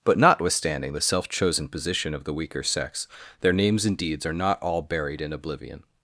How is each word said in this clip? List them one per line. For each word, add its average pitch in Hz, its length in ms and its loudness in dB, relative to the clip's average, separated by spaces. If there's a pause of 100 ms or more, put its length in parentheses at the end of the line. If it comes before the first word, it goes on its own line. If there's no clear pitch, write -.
But 101 140 6
notwithstanding 82 760 2
the 73 80 -4
self - 280 0
chosen 80 380 0
position 80 460 -4
of 73 100 -6
the 76 100 -6
weaker 76 300 -6
sex, - 440 -4 (340)
their 92 120 6
names 104 320 4
and 101 120 2
deeds 78 280 -4
are 92 80 -2
not 92 300 0
all 85 200 -2
buried 76 380 -4
in 76 120 -4
oblivion. 71 520 -8 (200)